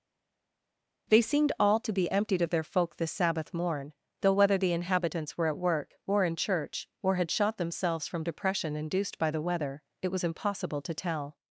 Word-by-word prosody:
They 220 +2 +8
seemed 290 +5 +2
all 210 +2 +5
to 220 -1 -3
be 185 -3 0
emptied 195 -2 +1
of 170 - +1
their 165 -2 +1
folk 170 +1 0
this 165 -1 -2
Sabbath 165 -2 -1
morn; 160 -4 -3 0.3
though 195 0 +5
whether 200 0 +5
the 185 -2 +2
inhabitants 170 -3 -1
were 165 - +2
at 155 -2 0
work, 170 -5 -1
or 200 -1 +3
in 165 -1 0
church, 170 -3 -2
or 190 -1 +2
had 180 -2 0
shot 215 +1 +1
themselves 170 -2 -2
from 165 -2 -4
depression 170 -2 -1
induced 170 +6 -2
by 160 -1 +1
the 155 0 -2
weather, 150 -5 -3 0.2
it 185 - 0
was 185 -1 -2
impossible 170 -3 -2
to 165 +4 -5
tell. 155 -4 -4
175 Hz, 190 wpm, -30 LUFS, 160-195 Hz, 0.3 s, They